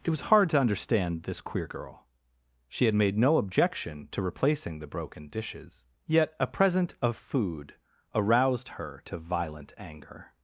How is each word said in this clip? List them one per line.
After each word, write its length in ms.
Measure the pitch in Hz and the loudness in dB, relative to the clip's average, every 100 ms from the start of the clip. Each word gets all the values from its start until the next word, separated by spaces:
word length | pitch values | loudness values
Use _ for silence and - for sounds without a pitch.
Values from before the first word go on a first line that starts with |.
It 60 | - | 0
was 220 | 156 - | -2 4
hard 180 | 214 185 | 4 6
to 100 | 143 | 4
understand 640 | 123 101 - 110 87 85 | 2 0 0 0 2 -2
this 180 | 82 90 | -4 -8
queer 260 | - 98 | -4 -6
girl. 420 | 78 71 71 - _ _ _ _ _ _ _ | -4 -8 -12 -16 _ _ _ _ _ _ _
She 160 | - | 2
had 100 | 117 | 2
made 220 | 104 104 101 | 4 4 4
no 200 | 127 156 | 4 4
objection 680 | 98 113 180 - 85 73 - | 2 2 2 0 -8 -10 -8
to 100 | - | -4
replacing 560 | 92 - 139 151 87 78 | -4 0 0 0 -4 -8
the 80 | 76 | -6
broken 420 | 82 82 - 76 | -6 -6 -10 -8
dishes, 600 | 113 110 80 - - _ _ - | -8 -8 -12 -16 -20 _ _ 0
yet 280 | 160 156 _ | 2 2 _
a 60 | 127 | -4
present 480 | - 196 180 180 - | 2 2 2 -2 0
of 140 | 120 113 | -2 -2
food 580 | - 139 95 80 73 - _ _ _ | -4 -2 0 -4 -10 -18 _ _ _
aroused 560 | 117 101 117 135 123 - | 0 4 4 4 0 -6
her 340 | - 76 71 | -10 -10 -12
to 120 | - 87 | -10 -10
violent 560 | 82 87 82 76 71 - | -4 -4 -2 -8 -14 -14
anger. 540 | 90 78 - - - _ | -14 -14 -16 -18 -18 _